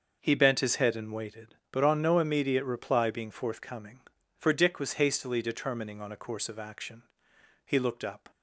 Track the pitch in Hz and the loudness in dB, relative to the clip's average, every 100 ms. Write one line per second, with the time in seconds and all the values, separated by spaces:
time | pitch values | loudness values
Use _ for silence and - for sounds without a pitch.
0 | _ _ - 139 139 131 127 - 127 113 | _ _ 0 6 6 4 -2 2 2 0
1 | 110 110 107 - - _ _ 131 147 151 | -6 -8 -8 -12 -20 _ _ 2 4 4
2 | 156 170 156 151 135 131 135 120 - 127 | 2 2 2 0 2 0 0 -6 0 2
3 | 113 110 110 - 123 110 - 120 104 127 | 2 -2 -10 -6 -6 -6 -10 -12 -12 -20
4 | - _ _ _ 160 143 175 175 135 - | -20 _ _ _ 0 4 2 2 -6 2
5 | 147 135 127 123 113 117 139 120 107 104 | 2 2 -2 -2 -2 -4 -6 -6 -8 -10
6 | 104 104 - 107 - 107 107 107 - 117 | -10 -10 -8 -8 -8 -8 -12 -12 -14 -14
7 | _ _ _ _ _ _ _ 139 123 117 | _ _ _ _ _ _ _ 0 0 -2
8 | 104 98 - _ | -8 -8 -20 _